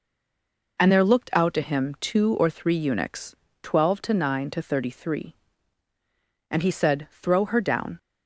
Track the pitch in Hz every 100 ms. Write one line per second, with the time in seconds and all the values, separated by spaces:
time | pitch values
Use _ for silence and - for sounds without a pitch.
0 | _ _ _ _ _ _ _ - 180 190
1 | 190 247 - - 170 160 147 139 135 143
2 | - 214 214 220 165 - 170 170 151 107
3 | 71 - - _ _ _ - 160 160 196
4 | - 208 143 135 135 - - 139 123 -
5 | 170 151 - _ _ _ _ _ _ _
6 | _ _ _ _ _ 160 180 - 160 143
7 | 147 _ - 180 208 233 185 120 - 170
8 | _ _